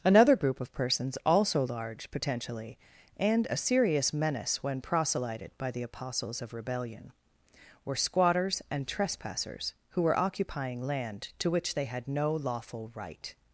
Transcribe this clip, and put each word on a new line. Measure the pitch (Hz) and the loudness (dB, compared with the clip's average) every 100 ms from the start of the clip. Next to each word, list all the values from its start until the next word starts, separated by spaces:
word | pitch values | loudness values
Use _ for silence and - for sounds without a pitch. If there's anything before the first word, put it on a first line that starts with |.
Another | 185 202 240 | 8 8 10
group | 254 135 131 | 6 4 -2
of | 123 | -6
persons | - 127 - 131 - | -2 0 0 -2 0
also | 156 180 208 151 | 4 4 4 0
large | 127 120 113 110 - | 0 -2 -6 -10 -10
potentially | 139 - 120 - 117 113 123 - - - - | -4 -2 -2 -4 -8 -10 -14 -20 -20 -20 -2
and | 202 226 214 | 2 2 2
a | 226 | -2
serious | - 254 226 147 131 | 2 4 4 4 2
menace | 151 156 127 131 - | 0 0 0 -4 -4
when | 139 131 | -2 -4
proselyted | - 170 156 147 123 113 - _ | 0 0 2 0 -2 -6 -10 _
by | 131 | -6
the | 123 | -4
apostles | 120 - 127 - 110 117 | -8 -8 -6 -6 -6 -8
of | 117 | -8
rebellion, | 113 120 127 120 107 - _ _ _ _ - - - | -8 -6 -4 -6 -10 -18 _ _ _ _ -20 -20 -14
were | - - | -6 -2
squatters | - 185 180 175 190 - - | 0 4 4 4 0 -4 -4
and | 143 135 | -4 -4
trespassers | - 202 - - - - - - _ _ | -2 -2 -2 -6 -6 -8 -8 -10 _ _
who | - | 0
were | 165 - | 2 2
occupying | 185 - 190 147 131 123 | 0 -2 -4 -2 -4 -4
land | 131 143 117 101 - - | -4 -2 -4 -6 -12 -2
to | 175 | 0
which | 175 - | 0 0
they | - | -4
had | 131 123 131 | -2 -4 -2
no | 143 151 | 0 0
lawful | 156 135 120 - 117 110 | 0 -2 -4 -6 -10 -10
right. | 113 92 - - - _ | -8 -10 -10 -14 -16 _